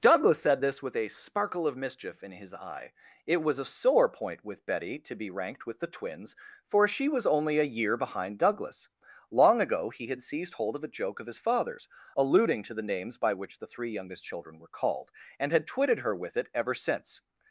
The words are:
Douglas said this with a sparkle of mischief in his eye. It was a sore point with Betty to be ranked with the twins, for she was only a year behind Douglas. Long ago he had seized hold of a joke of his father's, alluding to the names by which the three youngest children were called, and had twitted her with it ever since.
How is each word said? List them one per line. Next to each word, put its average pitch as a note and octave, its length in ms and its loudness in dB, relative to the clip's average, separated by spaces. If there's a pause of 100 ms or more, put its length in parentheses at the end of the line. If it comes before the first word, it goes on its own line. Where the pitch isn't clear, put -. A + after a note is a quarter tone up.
Douglas A#3+ 400 6
said C#3 220 4
this C3+ 200 0
with B2 140 -6
a A2 140 0
sparkle F3+ 580 -2
of C3+ 80 0
mischief B2 480 -8
in G2 80 -14
his F#2 220 -14
eye. E2 400 -12 (320)
It F3 180 2
was D3 160 2
a C3+ 60 -4
sore - 420 4
point - 380 -6
with G2+ 200 -10
Betty F#2 340 -4
to - 160 -10
be G#2 140 -8
ranked F#2+ 360 -8
with A2+ 140 -8
the E3+ 80 -4
twins, G2 500 -10 (260)
for G#3 240 4
she C4+ 220 0
was B3+ 180 0
only D3+ 320 2
a D3+ 60 4
year A2+ 320 0
behind G#2 420 -4
Douglas. F3+ 480 0 (420)
Long E3+ 300 8
ago G#2+ 300 0
he A#2+ 180 -10
had B2+ 140 -6
seized E3+ 320 -6
hold A2+ 240 -2
of C#3+ 80 -6
a B2+ 80 -14
joke G#2 260 -4
of A2 80 -10
his A#2 100 -10
father's, F#3+ 520 -2 (260)
alluding C#3 500 4
to A2+ 100 -10
the G#2+ 80 -4
names G2+ 340 -4
by A2 160 2
which F#2+ 240 -8
the - 80 -12
three A#2+ 260 -8
youngest F#2+ 320 -8
children D#2+ 360 -12
were E2 80 -20
called, D#2 440 -4 (280)
and C#3+ 120 -2
had D#3 140 2
twitted B3+ 360 0
her A2+ 140 0
with F2 220 -6
it B2 160 -2
ever A#2+ 220 -2
since. - 480 -4 (280)